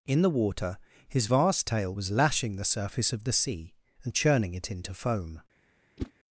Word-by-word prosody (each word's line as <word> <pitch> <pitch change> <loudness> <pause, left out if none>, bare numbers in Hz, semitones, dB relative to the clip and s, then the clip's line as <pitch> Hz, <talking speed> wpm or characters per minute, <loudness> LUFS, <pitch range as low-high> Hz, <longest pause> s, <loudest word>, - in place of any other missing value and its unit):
In 140 +6 +2
the 190 - +4
water 100 - -3 0.3
his 130 -6 +1
vast 140 - +3
tail 100 -5 -3
was 100 0 -5
lashing 125 -4 +1
the 100 - +3
surface 105 +2 +1
of 110 -3 -7
the 130 - -3
sea, 80 -5 +1 0.3
and 120 - -8
churning 125 - +2
it 90 +5 -8
into 95 -1 -7
foam. 90 -7 -5
105 Hz, 170 wpm, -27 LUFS, 95-130 Hz, 0.3 s, the